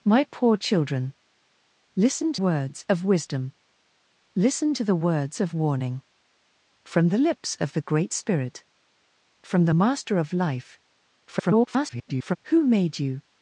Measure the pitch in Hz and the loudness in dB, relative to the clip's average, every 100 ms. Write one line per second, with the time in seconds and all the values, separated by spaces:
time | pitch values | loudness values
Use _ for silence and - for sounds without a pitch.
0 | 208 226 294 - 240 214 - 190 143 135 | 4 2 2 0 2 2 0 0 0 -2
1 | 127 - _ _ _ _ _ _ _ - | -6 -10 _ _ _ _ _ _ _ 0
2 | 233 - 330 269 190 156 135 - - 180 | 0 0 -4 0 0 0 -4 -8 -2 -2
3 | 190 185 - 135 131 _ _ _ _ _ | 2 0 0 -6 -6 _ _ _ _ _
4 | _ _ _ - 220 - 302 277 208 175 | _ _ _ 0 0 0 -2 -2 0 0
5 | 175 160 143 - 170 165 156 135 127 131 | 0 -2 -4 -4 -4 0 -2 -2 -4 -6
6 | _ _ _ _ _ _ _ _ - 170 | _ _ _ _ _ _ _ _ -4 2
7 | 170 208 311 - - - 143 165 - 151 | 2 4 0 0 -8 -6 -4 -4 -2 -2
8 | 196 - - 165 127 - _ _ _ _ | -2 -4 -2 -2 -2 -8 _ _ _ _
9 | _ _ _ _ - 185 170 165 208 277 | _ _ _ _ -2 2 4 4 2 0
10 | - 190 151 180 175 127 - - _ _ | -2 -2 -2 -2 -2 -4 -8 -20 _ _
11 | _ _ - - - 214 240 262 294 120 | _ _ -8 -4 2 2 2 0 -4 -8
12 | - 131 - 185 - 330 285 220 175 - | -6 -6 -4 -8 0 2 4 2 2 -2
13 | 139 131 _ _ | -4 -4 _ _